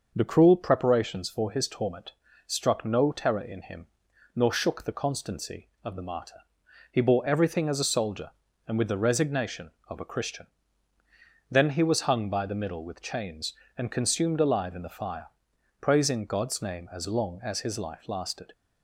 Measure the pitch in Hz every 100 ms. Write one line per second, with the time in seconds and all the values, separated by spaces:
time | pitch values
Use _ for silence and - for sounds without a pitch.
0 | _ - 113 - 170 180 - 131 127 120
1 | 113 95 90 - 107 135 127 - 175 87
2 | - _ _ _ _ - 127 113 110 117
3 | 147 - 131 107 - 95 - 87 85 _
4 | _ _ _ - 120 - 175 - - -
5 | 143 135 - 98 - 90 _ _ 113 92
6 | 90 85 - - _ _ _ - - -
7 | 120 123 131 147 165 175 151 139 - 127
8 | 107 98 90 _ _ _ - 110 107 98
9 | 113 120 156 139 110 - 85 _ _ 87
10 | - - - - - _ _ _ _ _
11 | _ _ _ _ _ 127 151 143 160 151
12 | - 123 101 98 98 104 101 85 85 82
13 | - 127 98 78 - - _ - 120 -
14 | 120 - 165 160 147 113 90 87 87 -
15 | 98 82 80 _ _ _ _ _ - 147
16 | 143 120 101 101 123 - 107 87 87 90
17 | 92 117 101 90 113 95 120 107 82 80
18 | - 98 87 - - _ _ _